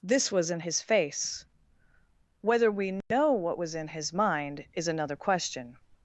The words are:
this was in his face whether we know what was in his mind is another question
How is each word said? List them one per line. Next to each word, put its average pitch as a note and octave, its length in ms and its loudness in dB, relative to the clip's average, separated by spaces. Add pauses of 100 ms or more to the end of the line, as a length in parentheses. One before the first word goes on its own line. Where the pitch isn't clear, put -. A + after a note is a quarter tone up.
this B3 280 2
was F3 180 2
in E3+ 120 -2
his E3 220 -4
face - 640 0 (960)
whether A#3 300 4
we G3 300 -2 (100)
know C#4+ 220 4
what E3+ 260 0
was D#3+ 160 -4
in D#3 140 -6
his D#3 260 -8
mind D3+ 640 0
is E3+ 160 -2
another D3+ 260 -2
question C3 640 -2 (260)